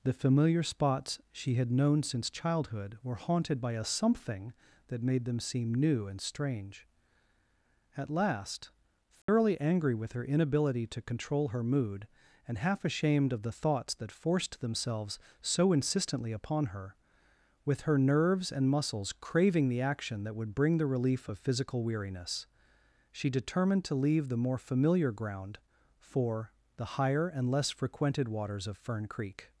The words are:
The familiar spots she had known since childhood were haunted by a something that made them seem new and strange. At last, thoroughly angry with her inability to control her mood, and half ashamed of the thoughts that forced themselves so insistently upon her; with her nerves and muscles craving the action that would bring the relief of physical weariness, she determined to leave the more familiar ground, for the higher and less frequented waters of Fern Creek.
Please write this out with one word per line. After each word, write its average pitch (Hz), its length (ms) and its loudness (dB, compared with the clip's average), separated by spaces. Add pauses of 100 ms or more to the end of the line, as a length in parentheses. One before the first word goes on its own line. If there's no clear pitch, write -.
The 127 100 2
familiar 156 500 4
spots - 560 -2 (120)
she - 240 -4
had 120 140 0
known 143 320 4
since 123 300 -4
childhood 113 720 -4
were 123 180 -6
haunted 160 400 0
by 120 120 -2
a 110 100 -2
something 117 680 -2 (360)
that 120 160 -4
made 127 220 2
them 120 140 -2
seem 117 360 -2
new 131 320 2
and 98 120 -10
strange. 110 680 -8 (1080)
At 139 140 -8
last, 151 640 -4 (420)
thoroughly 214 480 2
angry 151 320 2
with 113 200 -4
her 120 120 -4
inability 139 600 2
to - 160 -10
control 143 460 -2
her 120 120 -2
mood, 117 460 0 (400)
and 117 100 -4
half 180 260 0
ashamed 143 480 2
of 113 120 -4
the 117 80 -4
thoughts 143 420 -2
that 107 180 -8
forced - 480 -2
themselves 110 600 -4 (200)
so 185 320 2
insistently 139 600 0
upon 143 420 -2
her; 95 220 -12 (680)
with 143 180 0
her 151 180 2
nerves 160 520 4
and 135 200 2
muscles 120 420 -2
craving 170 560 2
the 120 120 0
action 127 420 -4
that 107 120 -6
would 110 200 -6
bring 156 240 4
the 156 80 2
relief 131 420 0
of 107 80 -8
physical 127 460 -2
weariness, 98 640 -6 (640)
she - 180 -2
determined 185 560 0
to - 80 -2
leave 143 360 2
the 120 140 0
more 127 140 0
familiar 143 540 2
ground, 104 480 -8 (400)
for 113 520 -2 (260)
the - 200 -8
higher 143 300 2
and 131 240 -2
less 143 180 0
frequented 139 580 -2
waters 104 380 -6
of 101 140 -8
Fern 107 280 -6
Creek. - 420 -10 (120)